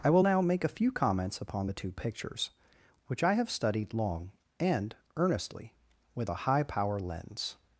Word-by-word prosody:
I - - +6
will 180 +4 +9
now 190 0 +6
make 180 -1 +3
a 160 - 0
few 245 +4 +3
comments 95 0 +1
upon 100 -1 -3
the 95 - -3
two 95 -1 -6
pictures, 110 +4 -4 0.6
which 130 +5 -2
I 185 +3 +6
have 235 +1 +2
studied 110 -1 0
long 95 -5 -2 0.3
and 160 - +1 0.2
earnestly 155 - 0 0.4
with 120 -1 -3
a - - -4
high 140 +3 +4
power 100 -5 -1
lens. 90 -3 -5
115 Hz, 175 wpm, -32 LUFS, -, 0.6 s, will